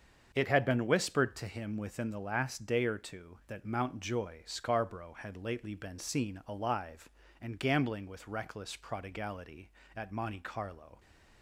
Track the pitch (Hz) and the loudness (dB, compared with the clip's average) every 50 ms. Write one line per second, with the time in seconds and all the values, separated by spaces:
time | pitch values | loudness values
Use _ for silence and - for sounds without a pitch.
0 | - - - - - - - 135 135 - 139 139 120 131 123 120 117 110 156 180 | -20 -20 -20 -20 -20 0 2 2 6 8 6 6 8 6 4 4 6 6 6 6
1 | - - - 143 131 120 - - 117 98 - 117 113 104 107 107 104 98 - - | 6 4 4 4 4 4 2 -8 -8 -6 -6 -4 -4 -2 -2 -2 -2 -4 -2 -2
2 | 120 110 104 101 98 101 107 120 131 127 - - 107 - 120 120 123 117 107 104 | -2 -2 -2 -4 -4 0 2 0 0 0 -4 -8 0 4 4 6 6 4 0 -2
3 | - - - 92 85 85 92 - - - 107 98 - 107 113 120 123 127 - 110 | -6 -10 -12 -12 -14 -14 -16 -18 -10 -10 -10 -8 -4 -2 2 2 2 0 -2 -6
4 | 92 101 120 120 104 87 82 80 - - - - - - 120 117 113 - - 90 | -2 0 0 0 0 -2 -8 -12 -12 -8 -8 -4 2 4 4 4 4 2 -2 -10
5 | 85 85 82 - - 104 95 92 95 117 120 120 - 107 104 92 98 95 90 90 | -10 -10 -12 -10 -10 -8 -8 -4 -2 -2 -2 -2 -4 -8 -8 -8 -8 -10 -8 -8
6 | - - - 151 117 104 92 95 - - 104 98 107 117 120 104 90 82 80 82 | -6 0 2 2 2 0 -2 -8 -8 -8 -4 -2 2 2 2 2 0 -6 -12 -16
7 | - - _ - - - - - - 117 110 98 - 131 139 147 135 120 110 101 | -18 -20 _ -20 -20 -20 -18 -12 -8 -8 -6 0 2 4 6 6 4 2 0 -2
8 | 98 95 92 92 - 101 104 110 107 - - 107 95 - - - - - 113 98 | -4 -8 -10 -10 -8 -4 -4 -4 -4 -4 -8 -8 -8 -8 -10 -12 -6 -6 -4 -4
9 | 92 98 90 104 104 104 98 92 87 85 78 78 95 - _ - - - - 110 | -4 -8 -6 -4 -4 -4 -4 -6 -8 -12 -14 -16 -16 -18 _ -20 -20 -12 -8 -8
10 | 110 92 101 110 113 110 101 92 - - - 110 104 95 87 78 78 78 - - | -6 -4 -2 -2 -2 -2 -4 -6 -8 -6 -4 -4 -4 -4 -6 -12 -16 -18 -18 -20
11 | - - - - - - - - | -20 -20 -20 -20 -20 -20 -20 -20